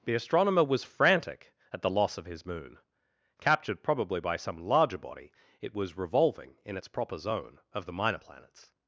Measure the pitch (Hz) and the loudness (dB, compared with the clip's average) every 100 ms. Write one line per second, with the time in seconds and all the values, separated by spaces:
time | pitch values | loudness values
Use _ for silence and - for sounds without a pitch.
0 | - 117 - 165 196 185 147 131 - - | 0 -2 2 4 4 4 4 2 -2 2
1 | 151 185 - - - _ _ - 95 95 | 4 4 0 -14 -20 _ _ -2 0 2
2 | 101 - 87 85 92 85 67 62 _ _ | 0 -2 -12 -12 -8 -10 -10 -18 _ _
3 | _ _ _ _ - 156 - 95 - 143 | _ _ _ _ 2 2 2 -4 -2 0
4 | 95 90 87 85 - 82 87 143 151 92 | 0 -2 -2 -4 -4 -8 0 2 2 0
5 | 64 67 - _ _ _ 110 104 95 87 | -10 -14 -18 _ _ _ -8 -6 -6 -4
6 | 90 117 156 - 65 _ 107 95 - - | 0 2 2 0 -18 _ -10 -10 -8 -8
7 | 117 85 104 107 64 - _ 104 87 87 | -6 -6 -4 -4 -6 -20 _ -10 -8 -2
8 | 110 82 - 69 - - - _ | -2 -2 -10 -20 -20 -20 -20 _